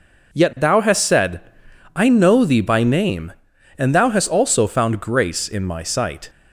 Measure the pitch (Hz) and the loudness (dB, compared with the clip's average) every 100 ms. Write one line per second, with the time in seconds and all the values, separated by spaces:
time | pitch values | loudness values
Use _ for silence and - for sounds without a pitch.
0 | _ _ _ 139 165 - 151 202 214 196 | _ _ _ 0 0 2 2 2 2 0
1 | - 147 95 85 - _ - - - - | 2 0 0 -6 -16 _ -20 -20 -14 0
2 | 240 240 180 247 202 120 104 113 117 147 | 2 4 4 4 4 0 2 0 2 0
3 | 202 90 80 - _ _ _ - 131 160 | -2 -6 -10 -16 _ _ _ -4 0 2
4 | 247 208 - 165 247 - 104 - 113 107 | 2 0 0 -2 0 0 0 0 -2 -2
5 | 110 127 90 80 - 104 95 82 85 - | -2 -2 -2 -4 -8 -6 -6 -6 -6 -6
6 | 107 69 - _ _ | -6 -8 -18 _ _